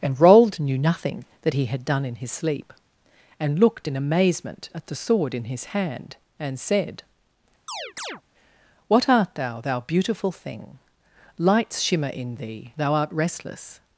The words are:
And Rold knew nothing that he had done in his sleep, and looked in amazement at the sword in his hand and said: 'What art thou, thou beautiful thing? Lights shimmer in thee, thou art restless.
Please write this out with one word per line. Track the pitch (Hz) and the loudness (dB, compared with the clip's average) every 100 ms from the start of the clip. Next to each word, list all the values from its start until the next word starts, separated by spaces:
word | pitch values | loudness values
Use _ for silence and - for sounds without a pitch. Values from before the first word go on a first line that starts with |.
And | 143 131 | -4 6
Rold | 170 214 233 - | 10 10 8 0
knew | 143 131 | -2 0
nothing | 156 170 - - - _ | 0 0 -6 -8 -14 _
that | 160 | -2
he | 139 | -2
had | 123 135 | -2 -4
done | 131 139 | -2 -2
in | 139 | -4
his | 113 123 | -8 -10
sleep, | - 160 143 - - _ _ _ _ _ _ | -6 -4 -6 -10 -20 _ _ _ _ _ _
and | 151 151 | -2 4
looked | 226 226 156 | 4 2 -6
in | 135 | -4
amazement | 139 165 185 - 107 - - | 0 4 2 2 -8 -14 -14
at | 165 - | -14 -12
the | |
sword | 151 - 226 139 | -12 0 0 0
in | 123 110 | -4 -6
his | 127 - | -10 -6
hand | 202 180 123 - - _ _ | -4 -4 -6 -12 -20 _ _
and | 147 131 | -8 -8
said: | - 202 - - _ _ _ _ _ _ - 932 - - 554 269 _ _ _ _ _ _ _ | -2 -2 -2 -12 _ _ _ _ _ _ -16 -12 -12 -12 -12 -14 _ _ _ _ _ _ _
'What | 220 262 | 2 4
art | 240 185 - | 2 2 -4
thou, | 127 117 | -8 -6
thou | 135 123 | -4 -6
beautiful | 117 170 190 202 190 | -2 -2 -2 -4 -6
thing? | - - 113 - 131 _ _ _ _ - - | -6 -14 -14 -16 -20 _ _ _ _ -20 0
Lights | 175 214 - - | 2 2 0 -6
shimmer | - 170 139 | -2 -2 -2
in | - 123 120 | -6 -8 -8
thee, | 113 110 120 151 | -10 -10 -12 -4
thou | 143 | 0
art | 151 147 | 0 0
restless. | 160 165 - - - - - _ | -2 -2 -4 -12 -14 -18 -20 _